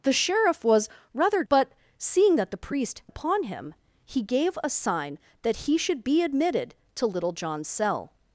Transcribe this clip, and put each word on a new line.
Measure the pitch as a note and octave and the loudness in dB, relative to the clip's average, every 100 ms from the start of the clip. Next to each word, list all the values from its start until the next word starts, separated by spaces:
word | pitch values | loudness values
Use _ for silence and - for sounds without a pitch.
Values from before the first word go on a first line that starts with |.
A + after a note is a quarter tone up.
The | C4+ | 2
Sheriff | B3+ - G#4 G#4+ E4 | 0 0 2 2 2
was | A#3 A3 G#3+ - _ | 4 4 2 -12 _
rather | B3 F#4 G4+ B3 | -2 0 0 2
but | C#4 C4 _ _ _ | 2 2 _ _ _
seeing | - F4 G#4 D#4 | -2 4 6 4
that | F#3 | 0
the | F#3+ | -8
priest | - C#4+ A#3+ - - | -6 -4 -4 -6 -16
upon | - D#4 G#4 | -8 -2 -2
him, | B3+ C3 C3+ - _ _ | -2 -8 -12 -16 _ _
he | - C4+ | -6 -6
gave | G3+ B3 E4+ - | 0 0 0 -2
a | D4 | -6
sign | - A3+ E3+ C#3+ C#3+ _ _ | -4 -2 -2 -4 -10 _ _
that | A3+ G#3+ - | -4 -2 0
he | D#4+ | 0
should | - D4 | 0 -4
be | B3 D4+ | 0 0
admitted | E4+ C#4 E4+ A#3+ A#2+ - _ - | 2 0 0 -2 -6 -14 _ -4
to | A#3 | -2
Little | F3+ E3+ | -2 -4
John's | E3+ E3 D3+ D#3 | -4 -6 -6 -6
cell. | - G#3 C#3+ E2 _ _ | -2 -2 -2 -6 _ _